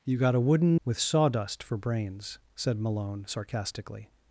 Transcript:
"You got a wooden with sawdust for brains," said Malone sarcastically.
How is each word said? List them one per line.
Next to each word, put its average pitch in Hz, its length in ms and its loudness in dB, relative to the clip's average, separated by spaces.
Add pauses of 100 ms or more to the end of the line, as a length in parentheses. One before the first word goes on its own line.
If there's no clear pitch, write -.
"You 127 140 0
got 127 160 4
a 123 80 4
wooden 165 440 4
with 120 160 -2
sawdust 123 600 2
for - 160 -4
brains," 104 640 -4 (160)
said 117 240 -2
Malone 104 480 -2
sarcastically. 104 840 -8 (220)